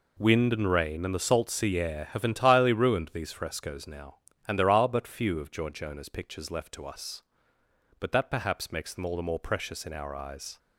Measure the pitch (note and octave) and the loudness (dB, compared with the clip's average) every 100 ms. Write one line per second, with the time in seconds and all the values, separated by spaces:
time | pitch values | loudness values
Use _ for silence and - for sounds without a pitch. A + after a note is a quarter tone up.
0 | _ - G#2+ A2+ A#2+ A2+ G2+ F2 D#2+ D#2 | _ 2 6 6 4 2 2 2 2 -2
1 | F#2 F#2 - A#2+ A#2 - A2 F2 E2+ D2+ | -2 -2 4 2 2 -2 0 0 0 -4
2 | D2+ G#2+ A#2+ A2 C3 B2+ B2+ A2 B2+ G2 | -6 -4 -2 4 6 8 6 6 4 2
3 | D#2+ - D#2 - D#2+ - - C#2+ D2+ D2 | -2 -8 -8 -8 -8 -6 -8 -10 -12 -14
4 | C#2 _ _ _ - G2 F#2+ G#2 B2 A#2+ | -16 _ _ _ -4 2 6 6 6 0
5 | - - A2+ E2 C#2+ - D#2 - D#2 D2 | -4 -4 -2 -2 -6 -8 -8 -6 -10 -10
6 | C#2+ - - - D2+ E2 - - C#2+ - | -10 -10 -10 -12 -8 -8 -8 -14 -14 -12
7 | - - _ _ _ _ _ _ _ _ | -12 -12 _ _ _ _ _ _ _ _
8 | - B2+ - C3 G2+ - - E2 - - | 0 0 0 -4 -2 -4 -4 -6 -8 -6
9 | F2+ F2 F2 E2 - G2+ - - F2 D#2 | -4 -2 -2 -4 -2 -4 -4 -10 -10 -8
10 | C#2+ C#2 C#2 C#2 - - _ | -8 -8 -10 -12 -14 -16 _